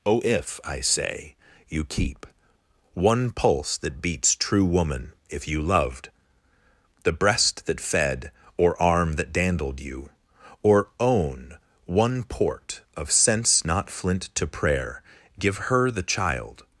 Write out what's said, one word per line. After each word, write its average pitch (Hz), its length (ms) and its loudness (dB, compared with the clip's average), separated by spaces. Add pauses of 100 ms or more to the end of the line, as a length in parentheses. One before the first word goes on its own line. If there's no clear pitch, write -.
O 110 220 4
if, 104 400 -2
I 71 140 -6
say, - 560 -2 (320)
you 78 180 -4
keep - 400 -4 (720)
One 117 340 4
pulse - 480 0
that 65 240 -8
beats 85 340 0
true 101 300 2
woman, 78 480 0 (160)
if 73 180 -8
you 76 140 -4
loved 76 480 -4 (960)
The 85 100 0
breast - 540 0
that 80 120 -4
fed 69 520 -2 (260)
or 87 240 2
arm 87 360 4
that 76 140 -4
dandled 82 480 -2
you, 67 300 -12 (540)
Or 104 240 6 (120)
own 76 600 0 (260)
one 117 380 0
port - 580 -4 (160)
of 78 140 -6
sense - 520 4
not 87 280 -2
flint 92 420 -4
to - 140 -2
prayer, 67 560 -2 (340)
Give 98 200 0
her 127 340 2
the 98 120 -4
child! 65 600 -4 (180)